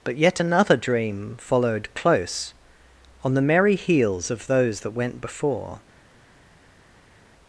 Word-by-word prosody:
But -, -, -5 dB
yet 175 Hz, +3 st, +3 dB
another 175 Hz, +4 st, +4 dB
dream 110 Hz, -3 st, -4 dB
followed 120 Hz, -5 st, -1 dB
close -, -, 0 dB, 0.7 s
on 135 Hz, 0 st, 0 dB
the 135 Hz, -, +2 dB
merry 185 Hz, +8 st, +5 dB
heels 120 Hz, -, 0 dB
of 115 Hz, -5 st, -7 dB
those 125 Hz, -7 st, +1 dB
that -, -, -8 dB
went 120 Hz, +1 st, -5 dB
before. 135 Hz, +4 st, -5 dB
125 Hz, 120 wpm, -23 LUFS, 110-155 Hz, 0.7 s, merry